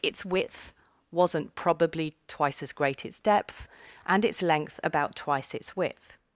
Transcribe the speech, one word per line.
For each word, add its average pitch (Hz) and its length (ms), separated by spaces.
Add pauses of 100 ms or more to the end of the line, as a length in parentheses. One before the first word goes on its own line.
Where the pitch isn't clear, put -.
Its - 220
width - 480 (380)
wasn't 170 440
probably 160 600 (120)
twice - 360
as 139 80
great 139 340
its - 140
depth, - 480 (380)
and 202 180
its - 180
length 156 420
about 151 320
twice 139 380
its - 220
width. - 420 (180)